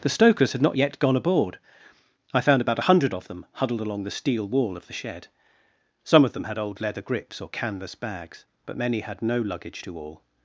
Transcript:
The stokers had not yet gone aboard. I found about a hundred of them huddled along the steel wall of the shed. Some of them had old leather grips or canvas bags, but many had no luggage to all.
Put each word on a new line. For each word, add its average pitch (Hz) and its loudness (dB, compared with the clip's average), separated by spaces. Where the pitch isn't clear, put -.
The 151 -2
stokers 220 4
had 123 -2
not 147 2
yet 139 0
gone 131 2
aboard. 127 0
I 131 2
found 131 4
about 117 0
a 120 -4
hundred 147 4
of 90 -8
them 90 -14
huddled 117 -2
along 104 -6
the 101 -6
steel - -2
wall 107 0
of 85 -14
the - -16
shed. 90 -10
Some 156 8
of 120 0
them 92 -10
had 107 -8
old 104 -6
leather 104 -4
grips - -6
or 92 -10
canvas 98 -6
bags, 92 -10
but - -10
many 120 -2
had 101 -12
no 117 0
luggage 98 -8
to 85 -10
all. 78 -12